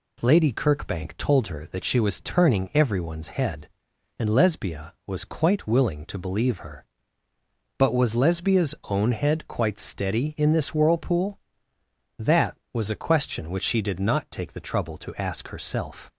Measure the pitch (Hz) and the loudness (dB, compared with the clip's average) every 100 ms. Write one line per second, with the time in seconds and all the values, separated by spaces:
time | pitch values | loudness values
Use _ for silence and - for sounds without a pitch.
0 | _ _ 120 165 156 - 151 143 - 85 | _ _ 4 4 4 2 0 0 0 -4
1 | 76 - - 143 110 76 78 95 - 123 | -4 -6 2 2 2 -8 -6 -6 0 2
2 | 104 - - - 170 101 95 147 139 98 | 2 -2 -2 4 4 4 0 0 2 0
3 | 82 80 78 - 120 76 - _ _ _ | -2 -6 -6 -2 -4 -4 -14 _ _ _
4 | _ - 107 110 180 160 95 76 76 _ | _ -4 0 4 4 2 -6 -6 -12 _
5 | - 92 - - 165 202 - 120 117 76 | -6 -6 -6 0 2 2 2 2 2 -2
6 | 78 98 92 98 127 101 80 73 _ _ | -8 -6 -2 0 0 -2 -10 -14 _ _
7 | _ _ _ _ _ _ _ _ 135 123 | _ _ _ _ _ _ _ _ 2 4
8 | 120 113 143 175 180 185 156 - - 101 | 2 2 2 2 2 2 2 -4 -4 0
9 | 110 113 143 160 - - 110 104 - - | 0 2 0 0 -4 -2 -2 0 -4 -2
10 | 98 110 151 151 151 160 143 151 151 165 | -2 0 -2 0 2 2 0 2 2 2
11 | - 175 190 - _ _ _ _ _ _ | 0 0 0 -8 _ _ _ _ _ _
12 | _ - 113 165 107 - _ 120 104 104 | _ -4 2 4 2 -4 _ -4 -2 -4
13 | - 160 - - 80 92 - 117 101 90 | 2 0 0 -6 -4 -2 0 0 -2 0
14 | 98 143 - - 87 - - 107 90 78 | 0 0 -2 -6 -6 -8 -4 -2 -2 -8
15 | - - 95 - - 80 - 120 85 - | -10 -4 -4 -4 -8 -6 -4 -2 -4 -10
16 | - | -18